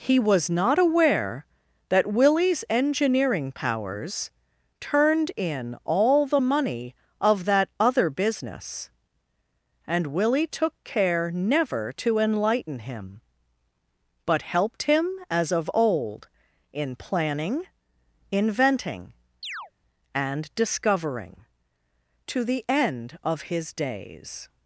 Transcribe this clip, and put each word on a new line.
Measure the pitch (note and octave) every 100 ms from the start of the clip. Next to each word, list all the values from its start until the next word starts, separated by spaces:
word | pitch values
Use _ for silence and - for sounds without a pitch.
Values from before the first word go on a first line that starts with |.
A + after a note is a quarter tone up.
He | - C4
was | G#3+ F#3+ D#3+
not | E3+ G3+ D#4+
aware | F4 E4 D#4+ E3+ G2 A#2+ - _ _ _ _
that | F#3 -
Willie's | G#3 C#4 D#4 F#4 E4 -
engineering | A#3 C#4+ C#4+ C#4+ C4 C4+ F#3+ C3+
powers | - C3+ A2+ G2+ G2+ D3+ - - _ _ _ _ _
turned | - D4 D4+ D#4+ D4+ -
in | F3 C#3+ A#2+ A#2+
all | - E3+ A3+ C#4+
the | C#4 C#4+
money | B3+ D4 B3+ A#2+ B2 _ _ _
of | G#3+ G3+ F3+
that | G3 G3 _
other | A3 B3+ F3
business, | C#3 G#3 G#3+ A#2 - - - - _ _ _ _ _ _ _ _ _
and | - F3 D3+
Willie | D3+ A3 C4+ D#4+
took | - D#4+ _
care | - A3 F#3 E3+ E3+
never | F3 G3 D4 - A#2 A2 -
to | A#3+ A3
enlighten | G#3+ G#3+ G#3+ A3+ - C3
him, | G#2+ A#2 F#2+ G2+ _ _ _ _ _ _ _ _ _ _
but | - D#3+
helped | - F3 G#3 _
him | - D4+ F4 F#4+ F#4
as | E3+ D#3+
of | E3+ D#3+
old | - A3+ E3 A2+ G#2 - _ _ _ _
in | D3 C#3
planning, | B2+ - F3+ D#3 D3 D#3+ C#4+ F#4 _ _ _ _ _ _
inventing, | G3 A3 G#3 C4 C4 E3+ G2 F2 - _ _ - - - _ _ _ _
and | C#3 C#3 C#3 D#3 -
discovering, | A3+ - A3 F#3+ D#3+ A#2+ F2 - _ _ _ _ _ _ _ _ -
to | C4
the | A#3 B3+ -
end | C#4 A#3+ B2+ A#2 E3
of | D#3 E3
his | - E3+ D#3+
days. | - C#3 G#2 G2 D#2+ - - - _